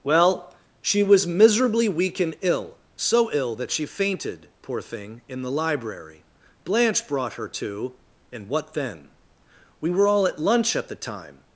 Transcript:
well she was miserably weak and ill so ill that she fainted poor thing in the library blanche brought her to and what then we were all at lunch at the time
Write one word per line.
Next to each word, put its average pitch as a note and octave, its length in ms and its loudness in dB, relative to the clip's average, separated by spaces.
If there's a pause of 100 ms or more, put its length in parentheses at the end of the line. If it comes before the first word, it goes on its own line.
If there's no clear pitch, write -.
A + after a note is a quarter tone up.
well E3+ 480 2 (300)
she G3+ 220 2
was G3 240 6
miserably A3 600 4
weak F#3 320 -2
and E3 220 -2
ill C3+ 380 -4 (160)
so A#3 360 0
ill B2+ 260 -2
that A#2+ 120 -4
she D#3 160 -4
fainted C#3+ 640 -6 (120)
poor A#2+ 180 -6
thing A2 460 -12
in B2+ 160 -8
the B2+ 80 -6
library A2+ 760 -4 (380)
blanche A3+ 440 0
brought C3 260 -2
her A2 140 -8
to A2 500 -6 (340)
and G#2+ 180 -12
what D3+ 240 -4
then F#2+ 360 -6 (680)
we E3 120 -2
were G3 160 4
all G3+ 180 2
at D#3 140 -2
lunch G#3+ 360 2
at C3 120 -4
the - 80 -10
time E2 480 -12 (120)